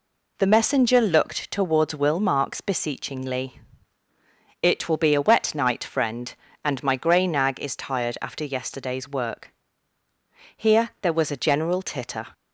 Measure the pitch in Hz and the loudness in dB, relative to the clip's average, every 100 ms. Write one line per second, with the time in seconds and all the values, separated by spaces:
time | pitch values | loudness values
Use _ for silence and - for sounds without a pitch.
0 | _ _ _ _ 190 214 - 277 247 247 | _ _ _ _ 4 4 4 2 4 4
1 | 214 156 - - - - 185 156 156 147 | 4 2 2 -6 -8 -4 0 2 0 0
2 | 143 165 202 139 135 - - 185 156 135 | 0 2 0 0 -2 -4 -4 -4 -4 -8
3 | - 131 131 127 131 - - - _ _ | -8 -8 -4 -4 -6 -12 -20 -20 _ _
4 | _ _ _ _ _ _ 175 - - 156 | _ _ _ _ _ _ 0 0 -2 2
5 | 156 147 143 226 - 151 127 117 - - | 4 4 4 2 2 -2 -2 -2 -4 -2
6 | 113 117 123 - _ _ 151 135 139 131 | -2 -4 -10 -14 _ _ -4 -2 -2 0
7 | 165 175 185 151 135 131 139 - - 131 | 4 4 4 0 0 -2 -10 -10 -4 -2
8 | 120 120 123 - 147 131 - 139 131 127 | -2 -4 -8 -8 -6 -6 -6 -8 -6 -6
9 | 135 139 120 - - _ _ _ _ _ | -6 -4 -4 -8 -16 _ _ _ _ _
10 | _ _ _ _ - _ 220 214 233 _ | _ _ _ _ -20 _ 4 4 2 _
11 | 180 160 151 139 - 147 165 180 190 - | -2 0 0 0 0 2 0 -2 -4 -10
12 | 120 110 113 _ _ | -8 -10 -10 _ _